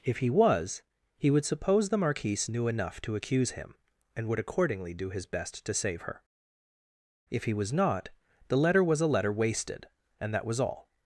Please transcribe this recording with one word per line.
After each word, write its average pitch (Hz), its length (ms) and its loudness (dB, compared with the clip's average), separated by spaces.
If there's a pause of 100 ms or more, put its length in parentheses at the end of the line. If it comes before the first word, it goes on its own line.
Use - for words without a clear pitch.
If 123 140 0
he 127 120 0
was, 120 520 4 (360)
he 147 120 2
would 143 160 4
suppose 196 440 2
the 220 80 0
marquise 139 520 -2
knew 117 180 -2
enough 110 340 -2
to 110 140 -4
accuse 127 360 0
him, - 240 -12 (400)
and 113 120 -4
would 110 120 0
accordingly 98 560 -2
do 92 160 -6
his 95 160 -6
best - 380 -8
to 110 80 -2
save 90 300 -2
her; - 200 -10 (1040)
if 120 160 -4
he 113 80 0
was 104 180 -2
not, 151 380 -2 (380)
the 127 100 2
letter 175 260 4
was 160 180 2
a 165 60 2
letter 104 240 2
wasted, 110 560 -2 (320)
and 107 140 -4
that 107 120 -2
was 113 140 -2
all. - 300 -2 (160)